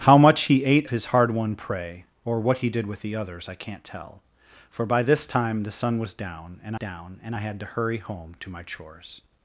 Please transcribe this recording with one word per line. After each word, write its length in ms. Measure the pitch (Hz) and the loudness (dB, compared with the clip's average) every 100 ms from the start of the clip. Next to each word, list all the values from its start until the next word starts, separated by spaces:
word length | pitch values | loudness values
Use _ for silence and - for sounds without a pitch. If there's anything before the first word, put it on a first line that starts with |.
How 120 | - 143 | 10 10
much 280 | 147 151 | 10 6
he 180 | - 135 | 4 4
ate 240 | 135 143 147 | 6 2 2
his 160 | 120 - | -4 2
hard 280 | 127 117 | 4 4
won 220 | 113 110 101 | 2 -2 -6
prey, 480 | - 95 87 90 - _ 120 | -6 -6 -6 -12 -20 _ -6
or 160 | 117 | -2
what 160 | 113 127 | 0 0
he 100 | 120 | 0
did 180 | 113 101 | -2 -4
with 140 | 101 | -8
the 160 | 107 110 | -8 -6
others, 320 | 95 87 90 | -8 -10 -14
I 60 | |
can't 320 | 92 - 101 - | -12 -12 -12 -12
tell, 340 | 92 78 - _ _ _ - _ | -14 -14 -20 _ _ _ -20 _
for 140 | - | -6
by 180 | 110 120 | 0 2
this 240 | 120 147 - | 4 2 2
time 380 | 127 117 110 | 0 0 -2
the 80 | 104 | -4
sun 260 | - 120 117 | -4 -2 -2
was 140 | 110 | -4
down 460 | - 95 82 82 90 | -8 -10 -10 -14 -14
and 140 | 107 | -10
down 440 | 110 104 87 87 95 | -8 -8 -10 -14 -14
and 140 | 110 | -8
I 40 | 113 | -6
had 180 | 107 101 | -6 -8
to 80 | 101 | -8
hurry 320 | - 113 113 | -4 -4 -4
home 380 | - 95 82 85 | -8 -12 -12 -16
to 80 | - | -14
my 120 | 87 | -12
chores. 600 | 85 - 78 78 - - _ _ | -12 -14 -16 -18 -20 -20 _ _